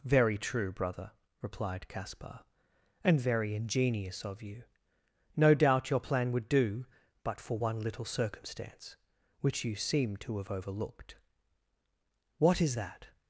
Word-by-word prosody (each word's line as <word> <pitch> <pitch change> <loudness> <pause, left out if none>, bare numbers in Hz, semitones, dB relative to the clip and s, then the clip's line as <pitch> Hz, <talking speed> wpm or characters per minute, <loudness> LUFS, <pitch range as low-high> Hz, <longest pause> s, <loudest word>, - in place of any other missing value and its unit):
"Very 125 -5 +5
true, 105 -2 -2
brother," 90 -1 -5 0.3
replied 95 0 -6
Caspar, - - -11 0.6
"and 165 -6 +6
very 115 -4 +1
ingenious 110 -3 -1
of 100 +1 -8
you. 105 +2 -12 0.7
No 155 0 +9
doubt 140 -2 +4
your 130 - +4
plan 125 -2 0
would 125 -3 -2
do 125 -3 +2 0.4
but - - -4
for 115 - -5
one 110 0 -2
little 115 +1 -5
circumstance, 110 -2 -6 0.5
which 140 -3 0
you 115 -3 -2
seem 120 0 0
to 105 +2 -7
have 100 +1 -7
overlooked." 95 +2 -7 1.2
"What 175 +3 +5
is 145 -7 +2
that?" 105 -6 -8
115 Hz, 135 wpm, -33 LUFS, 105-130 Hz, 1.2 s, No